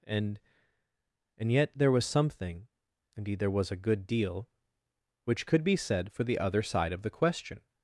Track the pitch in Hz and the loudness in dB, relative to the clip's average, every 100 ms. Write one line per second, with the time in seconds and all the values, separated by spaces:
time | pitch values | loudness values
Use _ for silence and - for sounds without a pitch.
0 | 107 107 104 104 _ _ _ _ _ _ | -2 -2 -2 -6 _ _ _ _ _ _
1 | _ _ _ _ 113 127 147 135 139 127 | _ _ _ _ 2 2 2 2 4 4
2 | - 147 151 - 90 85 110 _ _ _ | 4 2 2 -2 -8 -8 -16 _ _ _
3 | _ - 104 101 101 98 92 92 110 107 | _ -10 -6 -2 0 0 0 -2 0 -2
4 | 92 117 98 90 - _ _ _ _ _ | 0 -2 -2 -4 -10 _ _ _ _ _
5 | _ _ - 117 - 160 160 196 - 95 | _ _ -4 -4 2 2 2 0 0 -2
6 | 98 - 120 120 95 104 107 98 85 90 | -2 -4 -2 0 2 0 0 -2 -2 -2
7 | 104 - 165 175 - 104 _ _ | -8 0 0 0 -10 -18 _ _